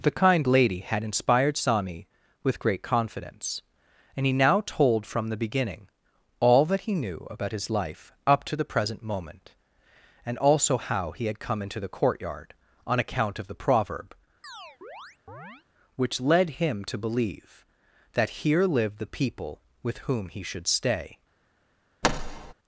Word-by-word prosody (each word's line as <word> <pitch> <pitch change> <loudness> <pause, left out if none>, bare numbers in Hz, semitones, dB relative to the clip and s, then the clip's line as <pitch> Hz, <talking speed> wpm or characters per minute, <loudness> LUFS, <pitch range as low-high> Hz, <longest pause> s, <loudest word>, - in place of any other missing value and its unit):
The 150 - +4
kind 180 -5 +5
lady 125 -7 +5
had 105 +3 -3
inspired 125 +7 +3
Sami 95 -9 0 0.3
with - - 0
great - - 0
confidence 115 -2 -3 0.6
and 135 - -1
he 135 - +3
now 135 +10 +5
told 115 -7 +2
from 110 -1 -3
the 110 - -4
beginning 115 -4 -3 0.5
all 125 +4 +7
that 195 +4 0
he 215 -3 -2
knew 100 - -5
about - - -6
his 105 0 -5
life 95 -8 -4
up 140 0 +5
to 150 - -3
the 155 -1 -2
present 110 +2 -2
moment, 95 -7 -8 0.7
and 120 0 -4
also 140 -2 +5
how 95 -7 -3
he 115 +6 -6
had 110 0 -3
come 110 -3 -4
into 100 - -7
the - - -8
courtyard, - - -2 0.3
on - - +1
account - - -1
of - - -9
the - - -9
proverb, - - 0 1.8
which 125 0 0
led 165 +6 +4
him 135 -9 -2
to 120 - -5
believe 115 -3 -4 0.5
that - - 0
here 160 +5 +4
lived 110 - 0
the 110 - -6
people 130 +3 -5 0.2
with 120 -1 -4
whom 110 -10 -3
he - - -11
should - - -8
stay. - - +1
120 Hz, 150 wpm, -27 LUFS, 105-140 Hz, 1.8 s, all